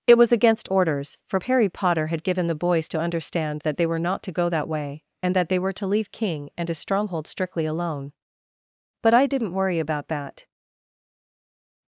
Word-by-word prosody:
It 240 0 +11
was 240 0 +6
against 225 -3 +4
orders, 155 -7 +1
for 190 - 0
Perry 230 +1 +3
Potter 170 -4 0
had 165 0 -4
given 180 -2 0
the 165 - 0
boys 170 0 +1
to 160 - -1
understand 160 -2 -2
that 150 -2 -2
they 170 - +3
were 165 0 -1
not 180 +3 -1
to 185 - -4
go 175 +1 0
that 160 -3 -1
way, 150 -1 -5 0.2
and 180 +1 0
that 180 -2 +2
they 185 - +3
were 190 +1 -1
to 195 0 -4
leave 210 +1 0
King 160 -10 -4
and 170 -1 -4
his 165 -2 -2
stronghold 195 -4 -2
strictly 175 -4 -3
alone; 155 -3 -4 0.9
but 225 0 +6
I 265 +3 +7
didn't 235 -10 -2
worry 190 -3 +1
about 150 -2 -3
that. 145 -3 -6
175 Hz, 195 wpm, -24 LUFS, 155-190 Hz, 0.9 s, It